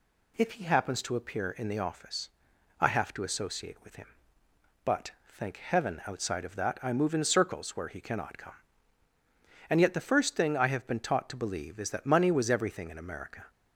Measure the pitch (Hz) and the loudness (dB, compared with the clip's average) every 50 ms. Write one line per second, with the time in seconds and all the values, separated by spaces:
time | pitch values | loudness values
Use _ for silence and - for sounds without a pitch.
0 | _ _ _ _ _ _ _ - 226 226 - - 185 160 160 131 - - 131 - | _ _ _ _ _ _ _ -2 -2 -2 -2 -10 0 4 4 4 4 2 -4 -4
1 | - - 123 120 120 - - 113 98 90 - - 113 104 101 107 98 87 - - | -2 -2 -2 -2 -2 -4 -4 -2 -2 -2 -4 -4 -4 -4 -2 -2 -2 -4 -4 -8
2 | - - - - - - _ _ _ _ _ _ _ _ _ _ 85 - 104 120 | -14 -10 -8 -8 -8 -10 _ _ _ _ _ _ _ _ _ _ 2 4 4 2
3 | 107 - - - 98 90 - - 104 - - - - 90 - _ - 104 - - | 0 0 -4 -6 -4 -4 -4 -4 -4 -6 -6 -10 -10 -12 -16 _ -20 -20 -18 -18
4 | - - _ _ _ _ _ _ _ _ _ _ _ _ _ _ _ - 104 - | -20 -20 _ _ _ _ _ _ _ _ _ _ _ _ _ _ _ 0 0 0
5 | - - - _ _ - - - 117 98 - - - - - 180 143 104 82 76 | -2 -12 -16 _ _ -20 -10 -8 -8 -8 -8 -12 -4 2 2 2 2 2 -6 -6
6 | - 104 95 - - - 95 90 90 87 - 95 92 101 - - - 127 123 127 | -8 -10 -8 -6 -4 -2 -2 -4 -4 -8 -6 -2 -2 -2 -2 -2 -4 -2 2 2
7 | 151 151 165 156 151 - - 185 175 170 - 76 76 - - - 85 80 - 92 | 2 2 2 0 0 4 4 4 4 4 0 -8 -8 -8 -8 -6 -8 -8 -10 -12
8 | - - 117 85 73 - - - - - - - _ _ _ _ _ _ _ _ | -6 -6 -4 -4 -4 -8 -12 -16 -16 -18 -18 -20 _ _ _ _ _ _ _ _
9 | _ _ _ _ _ _ _ _ _ _ - - - - 151 165 180 175 - 160 | _ _ _ _ _ _ _ _ _ _ -20 -20 -2 2 6 6 6 6 4 -2
10 | - - - 285 269 - - - 170 151 151 135 127 131 135 127 - - 123 110 | 0 4 4 4 4 2 0 2 2 2 4 4 2 2 2 -2 -2 -4 -4 -4
11 | - - 147 123 - - - 127 123 107 95 82 73 85 - 110 104 - - 95 | 0 0 0 0 0 -4 -8 -6 -4 -4 -4 -6 -6 -8 -10 -8 -8 -6 -6 -4
12 | - 139 151 170 180 180 170 139 113 110 123 107 110 104 - - 87 80 82 80 | 2 4 6 6 6 6 4 4 4 4 2 2 2 -2 -4 -6 -10 -10 -10 -10
13 | 82 87 82 71 71 - - - - - _ _ _ _ _ | -10 -10 -8 -10 -10 -12 -14 -18 -18 -20 _ _ _ _ _